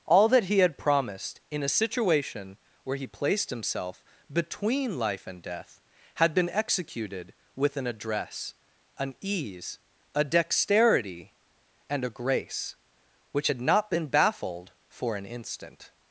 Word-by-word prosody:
All 190 +7 +8
that 255 -4 +6
he 200 +1 +3
had 180 -6 +5
promised 135 -10 0
in 150 -1 -3
a 140 - +1
situation 150 - +1 0.3
where 135 +1 -3
he 135 -1 -6
placed 190 +12 0
himself 105 -6 -4 0.3
between 210 - -1
life 105 -4 -2
and 90 -1 -10
death 85 0 -10 0.3
had 165 -1 +4
been 175 0 +3
executed 120 - -2 0.2
with 145 +1 0
an 130 -2 -2
address, 110 -2 -4 0.4
an 135 -1 -4
ease, 150 - -4 0.4
a 150 - +4
dexterity, 165 - +3 0.6
and 140 -3 -1
a 125 - -1
grace, 130 +2 -2 0.6
which 145 +1 +1
had 135 -5 0
not 210 +11 +3
been 165 -2 0
baffled 130 - +1
for 115 - -4
an 100 - -8
instant. 120 +2 -10
140 Hz, 140 wpm, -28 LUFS, 110-180 Hz, 0.6 s, All